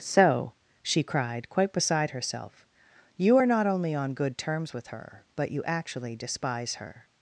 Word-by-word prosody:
So," -, -, +5 dB, 0.3 s
she 160 Hz, -, +2 dB
cried, 120 Hz, -5 st, -3 dB
quite 195 Hz, +1 st, +1 dB
beside 160 Hz, -3 st, +2 dB
herself," 125 Hz, -3 st, -7 dB, 0.5 s
you 210 Hz, +8 st, +7 dB
are 260 Hz, -1 st, +7 dB
not 225 Hz, -3 st, +4 dB
only 180 Hz, -5 st, 0 dB
on 135 Hz, -2 st, -2 dB
good 135 Hz, -2 st, -3 dB
terms 155 Hz, 0 st, -4 dB
with 120 Hz, -1 st, -10 dB
her, 110 Hz, -3 st, -15 dB
but 145 Hz, -1 st, -2 dB
you 145 Hz, -, -4 dB
actually 130 Hz, -8 st, -5 dB
despise 120 Hz, 0 st, -4 dB
her. -, -, -15 dB
145 Hz, 165 wpm, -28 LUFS, 125-170 Hz, 0.5 s, you